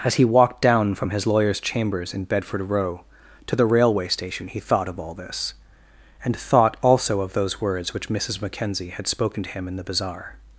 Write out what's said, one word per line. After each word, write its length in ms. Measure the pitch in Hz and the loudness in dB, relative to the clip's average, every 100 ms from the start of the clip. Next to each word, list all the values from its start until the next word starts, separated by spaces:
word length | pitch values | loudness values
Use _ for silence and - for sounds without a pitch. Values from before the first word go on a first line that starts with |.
As 120 | 127 | 0
he 100 | - | 2
walked 360 | 120 123 123 - | 6 6 4 4
down 340 | 123 117 104 | 4 4 2
from 160 | 95 95 | 0 -2
his 160 | 101 107 | -2 2
lawyer's 320 | 107 104 98 | 2 2 0
chambers 540 | - 120 107 95 87 | -4 -2 -2 -2 -4
in 100 | 101 | -8
Bedford 380 | 92 101 92 98 | -2 -2 -2 -6
Row 400 | 95 101 95 90 - - - - | -2 0 -2 -6 -14 -20 -20 -20
to 100 | - | -4
the 120 | 113 117 | 2 4
railway 400 | 117 120 104 92 | 6 6 4 0
station 400 | - 92 - - | -4 -4 -8 -8
he 120 | 110 | -10
thought 280 | - 107 92 | 0 0 0
of 120 | 85 | -8
all 140 | 80 | -10
this, 400 | 82 90 - - - - _ _ - - - | -10 -12 -8 -8 -10 -20 _ _ -20 -20 -8
and 100 | 123 | -4
thought 400 | 117 - 131 110 - | -4 4 6 6 4
also 400 | 127 127 - 101 | 4 4 4 -2
of 120 | 95 | -2
those 280 | 104 98 - | -2 -2 -2
words 320 | 104 92 87 | -4 -2 -4
which 160 | 98 - | -8 -4
Missus 320 | 107 - 98 | -4 -4 -6
Mackenzie 480 | 101 - 107 95 90 | -8 -4 -4 -4 -8
had 180 | - 95 | -6 -6
spoken 360 | - 92 - | -2 -2 -2
to 60 | 95 | -8
him 200 | 98 92 | -8 -6
in 80 | 92 | -6
the 80 | |
bazaar. 560 | 92 90 95 87 - - - | -4 -4 -4 -8 -14 -18 -20